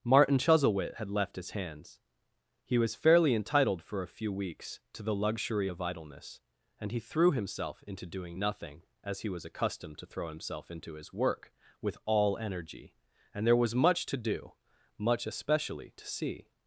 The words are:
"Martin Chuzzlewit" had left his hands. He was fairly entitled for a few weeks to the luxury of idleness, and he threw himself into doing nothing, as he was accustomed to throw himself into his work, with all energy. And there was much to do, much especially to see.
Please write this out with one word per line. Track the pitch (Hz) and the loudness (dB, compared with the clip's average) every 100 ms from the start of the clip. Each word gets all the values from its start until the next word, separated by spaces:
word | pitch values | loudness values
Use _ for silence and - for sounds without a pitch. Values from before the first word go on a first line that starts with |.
"Martin | 117 135 147 139 | 6 6 8 6
Chuzzlewit" | - 160 135 98 87 | 6 6 6 2 -2
had | - 101 | -4 -2
left | 101 98 | 0 -2
his | - 87 | -4 -8
hands. | 104 87 76 73 - _ _ _ _ _ _ | -6 -6 -10 -16 -20 _ _ _ _ _ _
He | _ 123 | _ 2
was | 113 | 2
fairly | - 160 170 160 | 2 6 6 6
entitled | 113 104 - 117 90 | 2 2 2 2 0
for | - 101 | -4 -6
a | 90 - | -6 -6
few | 107 | -4
weeks | 98 95 76 - - _ | -2 -4 -6 -14 -16 _
to | - | -6
the | 104 | -2
luxury | 101 104 113 - 107 95 | 0 0 -2 -2 -2 -2
of | 87 | -2
idleness, | 87 85 78 73 - - _ _ _ _ | -6 -6 -10 -14 -16 -18 _ _ _ _
and | 107 | -6
he | 117 | -6
threw | - 151 175 | -4 2 4
himself | 135 98 - 80 - | 4 -4 -6 -8 -8
into | - 95 | -12 -10
doing | 90 95 90 85 | -8 -8 -8 -4
nothing, | 104 - 78 73 _ _ | -4 -4 -12 -12 _ _
as | 101 98 | -8 -6
he | 107 | -4
was | 90 85 | -6 -8
accustomed | - 110 - 80 76 | -4 -4 -4 -12 -14
to | - | -12
throw | - 85 | -8 -8
himself | 80 - 80 - | -8 -8 -10 -10
into | 85 87 | -12 -10
his | 78 78 | -12 -12
work, | 98 127 - - _ _ _ | -2 -2 -2 -12 _ _ _
with | 104 - - | -6 -4 0
all | 110 104 98 | 2 4 0
energy. | 110 90 82 57 - _ _ _ _ | -4 -6 -8 -14 -18 _ _ _ _
And | 104 110 | -2 4
there | 120 | 6
was | 120 | 4
much | 120 160 175 - | 4 2 2 -4
to | 135 | -4
do, | 110 92 - _ _ _ _ - | -2 -4 -6 _ _ _ _ -4
much | 107 120 110 | 0 0 -2
especially | - - 151 - 78 64 - | -6 0 0 0 -8 -10 -14
to | - | -12
see. | - 147 82 _ _ | -6 -6 -6 _ _